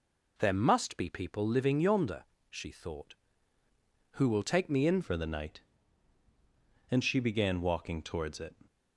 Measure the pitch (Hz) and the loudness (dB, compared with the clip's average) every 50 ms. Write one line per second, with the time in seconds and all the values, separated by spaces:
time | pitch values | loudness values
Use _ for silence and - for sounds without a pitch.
0 | _ _ _ _ _ _ _ _ - 101 95 98 107 160 233 247 - - - - | _ _ _ _ _ _ _ _ 2 2 2 4 4 4 4 2 2 -6 -6 -6
1 | 98 80 - - 92 85 - 104 104 110 117 127 120 139 139 147 160 190 214 202 | -6 -6 -4 -6 -8 -6 -4 -2 -2 0 0 2 2 2 2 2 2 2 2 2
2 | 165 - 82 69 - _ _ _ _ _ - - - 80 - - - 87 78 71 | 0 -2 -4 -8 -12 _ _ _ _ _ -14 -12 -12 -12 -14 -10 -10 -10 -10 -10
3 | - _ - _ _ _ _ _ _ _ _ _ _ _ _ _ _ _ _ _ | -14 _ -20 _ _ _ _ _ _ _ _ _ _ _ _ _ _ _ _ _
4 | _ _ _ - 139 123 110 104 101 - - 180 185 - 143 135 139 165 185 190 | _ _ _ 0 2 2 2 2 0 2 0 0 2 2 0 2 2 2 2 0
5 | 170 - 90 82 80 80 78 76 76 78 _ - _ _ _ _ _ _ _ _ | 0 -2 -4 -2 -2 -4 -4 -6 -6 -8 _ -16 _ _ _ _ _ _ _ _
6 | _ _ _ _ _ _ _ _ _ _ _ _ _ _ _ _ _ _ 131 127 | _ _ _ _ _ _ _ _ _ _ _ _ _ _ _ _ _ _ 0 0
7 | 123 - - 135 117 120 104 110 104 95 92 90 85 90 85 82 - - 85 80 | 0 2 0 0 0 0 2 2 2 2 2 2 2 0 0 0 -2 -4 -6 -6
8 | - - - 85 80 78 76 - 80 78 - _ - _ _ _ _ _ _ | -6 -4 -4 -4 -4 -4 -6 -10 -12 -12 -14 _ -20 _ _ _ _ _ _